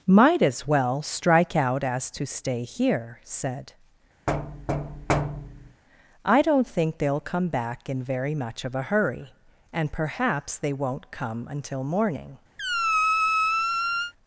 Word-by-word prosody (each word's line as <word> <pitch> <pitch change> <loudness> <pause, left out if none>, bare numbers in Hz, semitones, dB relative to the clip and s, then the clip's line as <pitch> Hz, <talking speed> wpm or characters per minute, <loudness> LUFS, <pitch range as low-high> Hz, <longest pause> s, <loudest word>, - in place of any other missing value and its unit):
"Might 235 - +9
as 140 +1 +2
well 140 -2 +2
strike 170 +2 +3
out 135 -2 +2
as 130 0 -2
to 145 - -5
stay 125 -2 -4
here," 120 - -2
said. - - -7 2.5
"I 245 +8 +7
don't 290 -6 +4
think 160 -4 -1
they'll 145 -1 0
come 180 +3 -2
back 120 -2 -5
in 130 -2 -4
very 135 +3 -3
much 125 -4 -6
of 130 0 -6
a 135 - -2
hurry, 205 -6 -1 0.4
and 160 -3 -2
perhaps 160 - -2
they 150 -3 -3
won't 135 -1 -5
come 120 -2 -7
until 140 -2 -6
morning." 195 +10 -2
140 Hz, 120 wpm, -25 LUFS, 130-175 Hz, 2.5 s, Might